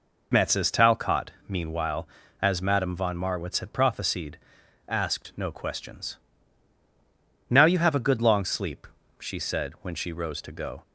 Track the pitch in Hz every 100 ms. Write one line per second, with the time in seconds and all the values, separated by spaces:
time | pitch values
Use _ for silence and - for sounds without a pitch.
0 | _ _ _ 117 95 98 87 - 117 113
1 | - 76 - - - 92 80 80 82 78
2 | - - - _ 98 90 95 101 92 90
3 | 92 87 92 90 87 - 95 - 131 -
4 | 104 92 76 - _ - _ _ - 107
5 | 95 - - - 92 - 82 - - -
6 | - - _ _ _ _ _ _ _ _
7 | _ _ _ _ _ 123 160 180 170 139
8 | 120 120 117 104 95 - 92 71 - _
9 | _ _ - 90 - 82 71 - 92 82
10 | 87 82 82 73 - 80 73 65 _